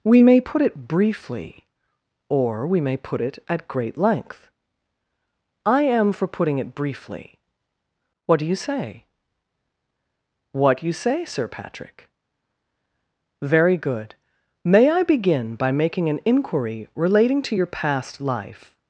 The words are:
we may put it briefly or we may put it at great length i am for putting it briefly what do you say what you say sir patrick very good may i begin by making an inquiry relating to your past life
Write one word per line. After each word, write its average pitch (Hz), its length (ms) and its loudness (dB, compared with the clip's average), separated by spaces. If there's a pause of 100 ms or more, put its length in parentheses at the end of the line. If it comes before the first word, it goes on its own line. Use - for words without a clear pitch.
we 240 200 8
may 254 180 8
put 277 220 -2
it 143 260 -2
briefly 156 760 -4 (640)
or 123 380 0
we 180 140 0
may 131 160 -2
put 123 240 -6
it 123 180 -6 (100)
at 170 180 -6
great 120 320 -6
length 190 500 -2 (1160)
i 262 180 2
am 233 300 2
for 180 160 -4
putting 151 300 -2
it 123 160 -8
briefly 135 600 -8 (920)
what 165 120 2
do 147 60 -4
you 170 100 -2
say 185 480 -8 (1500)
what 139 320 2
you 170 80 -2
say 294 320 -4
sir 123 240 -6
patrick - 600 -18 (1300)
very 160 380 2
good 113 340 -6 (500)
may 220 280 6
i 359 120 2
begin 175 520 0
by 131 160 0
making 160 400 0
an 147 160 -4
inquiry 131 680 -2
relating 214 480 2
to 226 140 -4
your 180 160 -2
past - 480 -4
life 123 560 -8 (140)